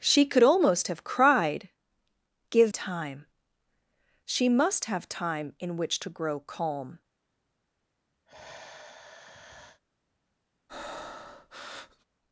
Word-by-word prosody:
She 285 -1 +6
could 270 -3 +2
almost 255 - +5
have 175 -3 -8
cried: 245 - +2 0.8
"Give 230 -2 +4
time." 160 -8 -8 1.0
She 250 -1 0
must 295 - +1
have 185 -6 -6
time 155 -4 -6
in 175 -2 -8
which 165 -2 -3
to 190 - -9
grow 155 -4 -6
calm. 145 -2 -8
180 Hz, 80 wpm, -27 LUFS, 155-250 Hz, 1.0 s, She